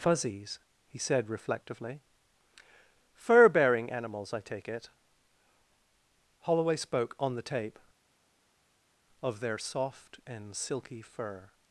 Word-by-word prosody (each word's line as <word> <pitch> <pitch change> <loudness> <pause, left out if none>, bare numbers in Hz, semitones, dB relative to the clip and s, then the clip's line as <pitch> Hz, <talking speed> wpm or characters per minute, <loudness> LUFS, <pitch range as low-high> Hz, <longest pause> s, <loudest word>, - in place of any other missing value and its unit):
Fuzzies," 120 - 0 0.3
he - - -16
said 120 -5 0
reflectively. 115 +4 -7 1.1
"Fur 235 -1 +10
bearing 120 - +4
animals, 110 -5 -7
I 115 - -4
take 100 0 -11
it?" 115 +1 -9 1.5
"Holloway 165 -1 +2
spoke, 120 -3 -2
on 135 -3 -1
the 115 - -6
tape, 115 -5 -6 1.4
of 125 -4 -4
their 115 -3 -3
soft 130 +3 -6
and 105 -5 -13
silky 125 0 -6
fur." 100 -3 -11
120 Hz, 110 wpm, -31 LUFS, 110-135 Hz, 1.5 s, Fur